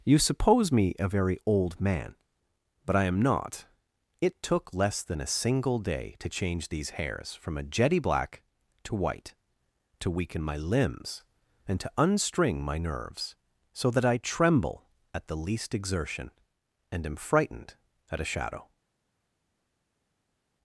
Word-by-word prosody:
You 140 +3 +8
suppose 205 - +5
me 100 -8 +4
a 100 - 0
very 95 -2 +1
old 95 -5 +2
man, 95 -7 -1 0.7
but 95 - +2
I 100 - +6
am 95 +1 +2
not. 135 +3 +1 0.5
It 180 +1 0
took 175 - -1
less 100 +2 +1
than 85 -5 -5
a - - 0
single 130 +1 +2
day 100 -6 -5
to - - -7
change 85 -3 -3
these 75 -4 -5
hairs - - -6
from 80 - -8
a 70 - -5
jetty 120 - +3
black 70 - -1 0.4
to - - -4
white, - - -3 0.6
to - - -2
weaken 85 -2 -3
my 75 -1 -4
limbs, 75 +2 -1 0.4
and 95 -2 -1
to - - -7
unstring 175 - +3
my 70 +2 -3
nerves, 80 -7 -5 0.4
so 125 - +1
that 125 +1 +3
I 120 -1 +5
tremble 165 0 +3 0.3
at - - -7
the 80 - -5
least 110 +9 -3
exertion, 95 -3 -4 0.6
and 85 -2 -5
am 75 -1 -6
frightened - - 0 0.4
at - - -3
a - - -4
shadow. - - -5
95 Hz, 150 wpm, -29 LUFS, 85-130 Hz, 0.7 s, You